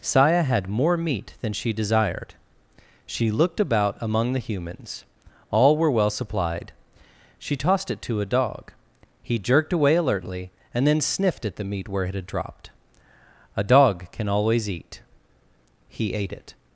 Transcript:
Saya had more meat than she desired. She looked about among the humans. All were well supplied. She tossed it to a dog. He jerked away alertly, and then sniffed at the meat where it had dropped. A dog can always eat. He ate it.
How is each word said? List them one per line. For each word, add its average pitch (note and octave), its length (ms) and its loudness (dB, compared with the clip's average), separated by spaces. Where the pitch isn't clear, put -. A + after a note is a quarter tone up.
Saya D#3 400 4
had B2 260 0
more C3+ 300 2
meat E3 440 -4
than G#2+ 120 -4
she A2+ 180 -4
desired. G#2+ 640 -2
She - 240 0
looked C3+ 300 0
about G#2+ 420 0
among A2+ 320 0
the C3 60 -2
humans. G2 680 -8
All C3 260 4
were D#3 140 2
well A2 180 4
supplied. F2+ 640 -4
She - 180 -4
tossed F3 360 -2
it G#2 120 -4
to A2 160 -2
a G2+ 60 0
dog. A#2+ 460 -2
He A#2+ 160 -2
jerked B2+ 340 2
away D3+ 240 4
alertly, F#2 560 -2
and B2+ 140 2
then D3+ 140 2
sniffed - 440 -2
at G2+ 120 -4
the G#2 60 -6
meat G2 240 -6
where G2 180 -2
it F2+ 100 -6
had F#2+ 100 -6
dropped. - 460 -8
A G2+ 80 -2
dog G#2 480 6
can G#2 160 -4
always G#2 420 0
eat. - 320 -10
He - 260 -4
ate G2+ 180 -4
it. - 240 -16